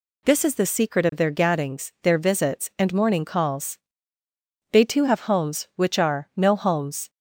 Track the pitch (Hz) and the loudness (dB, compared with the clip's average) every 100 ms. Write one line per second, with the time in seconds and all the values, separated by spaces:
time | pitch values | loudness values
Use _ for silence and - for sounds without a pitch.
0 | _ _ - 294 320 - 190 - 226 185 | _ _ 2 2 0 -2 -2 0 -2 0
1 | 170 156 160 147 170 165 143 135 - _ | -2 0 -2 0 0 0 -4 -8 -14 _
2 | 180 165 180 196 147 - - - 190 185 | 0 2 0 0 -2 -2 -10 -2 0 2
3 | 220 180 156 180 151 139 - - _ _ | 0 0 -2 -2 -2 -4 -10 -14 _ _
4 | _ _ _ _ _ _ _ 220 233 285 | _ _ _ _ _ _ _ 4 4 2
5 | 277 220 - 196 151 151 - - 180 - | 2 0 2 0 0 -6 -10 -2 0 2
6 | 160 143 147 - 190 202 202 160 143 - | 0 0 -6 0 2 2 0 -2 -4 -8
7 | - _ | -12 _